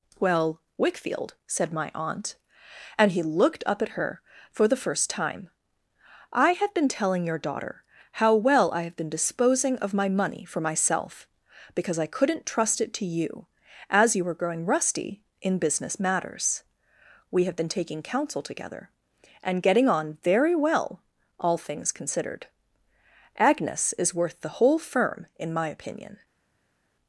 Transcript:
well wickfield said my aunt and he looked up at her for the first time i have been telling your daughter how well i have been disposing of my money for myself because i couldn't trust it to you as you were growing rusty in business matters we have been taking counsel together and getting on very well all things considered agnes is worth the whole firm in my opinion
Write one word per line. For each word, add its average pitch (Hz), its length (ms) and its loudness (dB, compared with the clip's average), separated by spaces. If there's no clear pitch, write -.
well 165 420 0
wickfield - 580 -4
said 160 260 -4
my 156 200 -6
aunt - 420 -8
and 208 140 6
he 170 100 0
looked 160 460 0
up - 140 0
at - 140 -4
her - 260 -6
for - 160 2
the 254 100 2
first - 320 -2
time 170 400 -6
i 302 200 4
have 403 200 -2
been 302 160 2
telling 190 380 0
your 160 140 -2
daughter - 440 -6
how 220 220 6
well 226 360 4
i 170 120 -4
have 170 120 -10
been 160 140 -4
disposing 254 680 2
of 202 160 -4
my 196 160 2
money 190 360 -2
for - 160 -4
myself - 680 -2
because 170 240 -2
i 156 80 0
couldn't - 380 0
trust - 360 0
it - 140 -2
to 202 100 -4
you 165 420 -4
as 214 260 6
you 180 80 0
were 175 120 -2
growing 170 300 -4
rusty - 560 -2
in 190 160 2
business - 420 -2
matters - 640 -2
we 180 140 4
have 175 100 -4
been 165 140 -2
taking 160 320 -6
counsel 269 400 -4
together - 480 -12
and 185 180 -2
getting 262 260 6
on 156 360 0
very 269 320 4
well 294 480 0
all 170 180 0
things 156 340 -6
considered - 560 -6
agnes - 560 2
is 175 220 -2
worth 170 260 -2
the - 140 -8
whole 294 240 6
firm - 560 -2
in 165 180 -6
my 160 160 -2
opinion - 500 -12